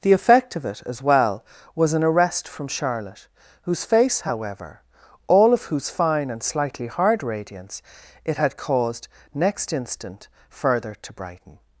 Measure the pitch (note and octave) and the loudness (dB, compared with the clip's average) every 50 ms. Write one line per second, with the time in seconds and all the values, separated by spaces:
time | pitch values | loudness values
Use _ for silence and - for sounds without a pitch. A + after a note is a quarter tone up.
0 | - G3 G3 F#3 - - A#3 B3+ - - - D#3+ C3+ G#2+ G#2 - - - B2 - | 6 4 4 4 8 6 6 6 6 -2 -10 -8 -6 -6 -8 -8 -10 -10 -10 -4
1 | C3 C#3+ C#3+ C3+ B2 A2 G2 A2+ _ _ - - - - _ D#3+ E3 D3+ D#3 D#3 | 2 4 4 4 4 2 0 -4 _ _ -20 -20 -20 -14 _ 0 0 0 2 2
2 | D#3+ D#3+ D#3+ F3 F3 F3 - - - - - - C#3+ C3+ - - D3+ C3 A#2+ A2+ | 2 2 4 4 2 2 0 -10 -10 -12 -12 -12 -10 -8 -6 -6 -4 -4 -4 -6
3 | G#2+ F#2+ G2 - - _ _ _ _ _ _ _ _ F3 F3 - - - A3 A3 | -8 -10 -16 -20 -20 _ _ _ _ _ _ _ _ -6 -4 -4 0 2 4 4
4 | B3 C4 - - - G#3+ B2 A2 A2 G#2 G2 - F2+ D2+ - - _ _ _ _ | 4 2 0 -4 -4 -6 -6 -4 -6 -10 -10 -12 -14 -16 -16 -20 _ _ _ _
5 | _ _ - _ _ - F3 G3 G#3+ A#3 B3 - - - E3 C#3+ - - - - | _ _ -20 _ _ 4 6 6 8 6 4 2 0 -4 -6 -4 -4 -6 -2 0
6 | E3+ D#3+ D#3 D3+ C#3+ C3 A#2 A#2 - - - D3+ D3 C#3 - - A#2+ A#2 - - | 0 0 0 0 -2 -4 -6 -6 -6 -4 -2 -2 -4 -4 -4 -10 -12 -8 -4 0
7 | F3+ G#3 A#3 G#3+ D3+ A#2+ A2 G#2 G#2 - G2+ F#2 F#2 G2 - - _ - - - | 2 2 2 0 -2 -6 -6 -6 -8 -12 -14 -16 -14 -16 -16 -18 _ -20 -20 -20
8 | - - - - _ - D3+ - D3+ C#3 - - - - C#3 B2+ A#2+ A#2 A#2 - | -20 -20 -20 -10 _ -6 -2 0 -2 -2 -2 -6 -4 -2 0 0 0 -2 -4 -8
9 | - _ _ - - _ _ C#3 E3 G3 G3+ - - - E3 C#3 B2 - - - | -14 _ _ -20 -20 _ _ -2 -2 -2 -2 -4 -8 -6 -4 -6 -6 -8 -10 -12
10 | - F#2+ F#2 G#2 - _ _ _ _ _ - - - C3+ B2 A#2 G#2+ A2 G#2 _ | -12 -14 -14 -16 -20 _ _ _ _ _ -14 -2 0 0 0 0 -2 -8 -12 _
11 | - - G#2+ - F#2+ F2+ F2+ F2+ _ D#2+ D#2 _ _ _ _ _ | -18 -20 -14 -12 -12 -12 -12 -16 _ -20 -20 _ _ _ _ _